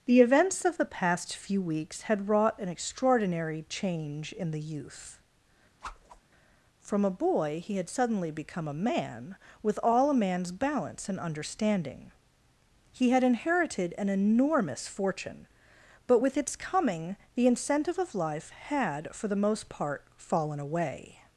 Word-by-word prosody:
The 250 0 +10
events 315 +11 +6
of 350 -2 +2
the 300 - +2
past 175 -4 -1
few 195 0 -2
weeks 155 -3 -5
had 205 -3 0
wrought 215 +1 +4
an 205 - -7
extraordinary 175 - 0
change 155 -5 -5
in 185 -4 -5
the 155 -1 -5
youth. 150 -1 -11 1.6
From 205 -2 0
a 195 - +2
boy 170 - 0
he 200 +3 -5
had 180 -2 -3
suddenly 215 -8 -1
become 155 +2 -8
a 145 - -6
man, 160 - -3 0.3
with 210 -1 0
all 245 +5 +5
a 280 -4 +4
man's 180 -3 -1
balance 250 +6 -3
and 195 -3 -4
understanding. 170 +5 -3 0.8
He 250 -2 +2
had 255 0 +5
inherited 255 - +2
an 205 -1 -1
enormous 230 +10 +3
fortune, 190 -2 -5 0.6
but 245 -1 +6
with 270 +1 +1
its 290 -2 -1
coming 195 - -1 0.2
the 250 0 +5
incentive 295 +8 +1
of 365 - -3
life 160 -3 -4
had, 190 - -3
for 220 - -5
the 205 - -1
most 210 +1 0
part, 140 -2 -6
fallen 150 -5 -2
away. 165 +4 -5
200 Hz, 145 wpm, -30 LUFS, 165-250 Hz, 1.6 s, The